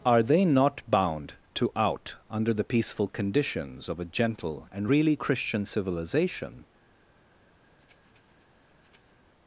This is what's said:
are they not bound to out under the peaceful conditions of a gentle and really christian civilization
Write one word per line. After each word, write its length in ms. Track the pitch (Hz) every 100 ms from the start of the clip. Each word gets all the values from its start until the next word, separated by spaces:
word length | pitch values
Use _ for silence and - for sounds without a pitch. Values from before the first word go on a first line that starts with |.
are 200 | 123 120
they 220 | 113 165
not 360 | 190 135 139 139 -
bound 480 | 104 90 78 73 - _
to 180 | - 120
out 400 | 110 107 73 - - _
under 280 | 107 110
the 80 | 107
peaceful 460 | 101 117 - - 101
conditions 800 | - 98 123 139 - 71 64 -
of 100 | 82
a 60 | 85
gentle 600 | - 117 110 85 76 -
and 180 | 98 104
really 300 | 143 156
christian 500 | 147 - 131 - 107
civilization 1000 | 98 110 95 85 82 147 180 - 82 64 - _ _ _ _ _ _ _ _ _ _ _ - - - - _ _ - _ _ _ - - _ _ _ _